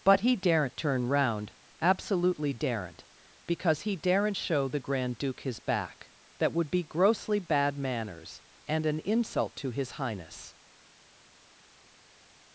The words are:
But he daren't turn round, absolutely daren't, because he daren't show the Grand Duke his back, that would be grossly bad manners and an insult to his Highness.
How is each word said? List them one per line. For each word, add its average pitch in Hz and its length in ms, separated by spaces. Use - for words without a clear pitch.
But 196 180
he 247 140
daren't 165 420
turn 131 280
round, 120 480
absolutely 175 720
daren't, 110 520
because 165 360
he 208 140
daren't 196 420
show 139 320
the 139 120
Grand 127 380
Duke 135 240
his 127 180
back, - 520
that 147 140
would 156 180
be 180 140
grossly 208 560
bad 143 380
manners 110 640
and 156 200
an 156 140
insult 202 560
to 135 140
his 120 220
Highness. 107 640